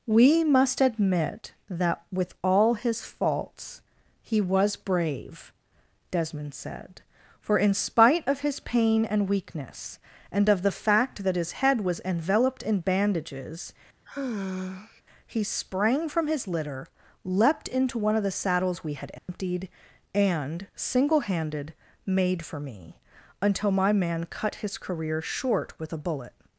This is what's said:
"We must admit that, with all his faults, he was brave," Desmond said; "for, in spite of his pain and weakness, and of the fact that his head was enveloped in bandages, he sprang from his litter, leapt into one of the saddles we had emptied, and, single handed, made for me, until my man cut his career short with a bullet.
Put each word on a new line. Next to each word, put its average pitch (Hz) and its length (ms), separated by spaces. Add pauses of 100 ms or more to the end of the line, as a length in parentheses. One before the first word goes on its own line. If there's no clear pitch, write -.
"We 262 360
must 269 380
admit 196 720 (160)
that, 175 320 (100)
with 180 220 (100)
all 208 300
his 226 280
faults, - 800 (420)
he 220 180
was 190 340
brave," 165 800 (560)
Desmond 151 460
said; - 480 (360)
"for, 208 200
in 202 160
spite 254 520
of 277 120
his 294 220
pain 220 440
and 208 240
weakness, - 720 (320)
and 202 180
of 190 140
the 196 80
fact 214 520
that 185 120
his 170 160
head 269 300
was 175 220
enveloped 190 600
in 202 160
bandages, 170 960 (1500)
he 220 180
sprang 226 640
from 320 200
his 302 200
litter, 151 400 (360)
leapt 208 440
into 254 300
one 214 180
of 220 80
the 202 60
saddles 180 540
we 151 100
had 143 220
emptied, 180 540 (440)
and, 175 640
single 285 460
handed, 156 520 (320)
made 185 400
for - 160
me, 107 380 (440)
until 202 300
my 190 220
man 170 320
cut - 320
his - 200
career 160 440
short - 580
with 160 140
a 156 100
bullet. 135 300 (260)